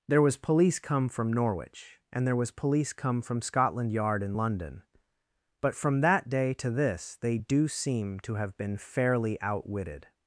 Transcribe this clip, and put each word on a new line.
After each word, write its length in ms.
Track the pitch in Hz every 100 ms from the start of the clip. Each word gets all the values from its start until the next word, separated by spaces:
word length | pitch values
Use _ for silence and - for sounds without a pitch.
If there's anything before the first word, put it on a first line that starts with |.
| -
There 140 | 147
was 160 | 143 131
police 420 | - 160 180 -
come 300 | - 143 127
from 220 | - 113
Norwich, 680 | 117 117 90 65 - - - _
and 160 | 127 127
there 80 |
was 160 | 123 120
police 420 | - 143 147 143
come 280 | - 135 120
from 200 | - 120
Scotland 500 | - 131 127 101 117
Yard 320 | 110 107 104
in 140 | 101
London, 480 | 104 113 101 78 65 _ _ _ _ _ _ _ _
but 140 | 139
from 260 | - 147 139
that 280 | 156 190 120
day 240 | 131 131
to 160 | 131 127
this 460 | 117 143 90 - -
they 160 | 120 117
do 320 | 113 139 151
seem 520 | - 143 120 101 98
to 140 | - 107
have 200 | 104 -
been 200 | 104 101
fairly 600 | - - 127 123 113 107
outwitted." 640 | 101 104 - 101 87 71 - _